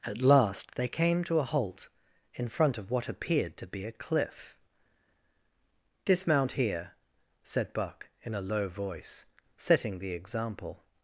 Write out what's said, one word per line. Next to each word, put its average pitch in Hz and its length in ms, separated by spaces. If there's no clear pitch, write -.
At 117 180
last 127 540
they 127 120
came 170 380
to 165 140
a 143 40
halt 117 480
in 123 140
front 139 300
of 95 120
what 120 200
appeared 104 480
to 95 100
be 98 180
a 113 60
cliff. - 640
"Dismount 151 480
here," 92 400
said - 300
Buck 92 360
in 110 120
a 101 80
low 101 260
voice, 92 580
setting 104 420
the 95 120
example. 90 720